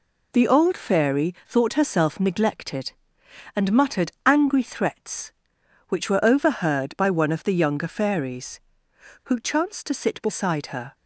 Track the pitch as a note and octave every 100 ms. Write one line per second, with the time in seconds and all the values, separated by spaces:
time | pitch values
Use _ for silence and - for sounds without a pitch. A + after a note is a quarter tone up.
0 | _ _ _ A#3+ A#3+ C4+ E4+ F#4 - F3
1 | C#3+ C#3 E3 - _ A#3+ A3+ - D4 F#3+
2 | D#3 - F#3+ F3+ G#3+ - - C3+ - _
3 | _ _ _ - - - F#3+ A3+ C#4 -
4 | E3+ _ - D4 C#4+ C4+ A#3 - F3+ -
5 | - - - _ _ _ _ _ _ F#3
6 | - G3 A3 C#4 D#4+ B3 E3 C#3+ C3+ -
7 | G3 E3 D3+ D#3+ - F3+ D3+ C#3+ E3+ -
8 | G#3 F#3+ C3 B2+ - - _ _ _ _
9 | - - - B3 - D4+ F#4 - - C4+
10 | - - G#3+ - F#3 D#3 - C3 A#2+ _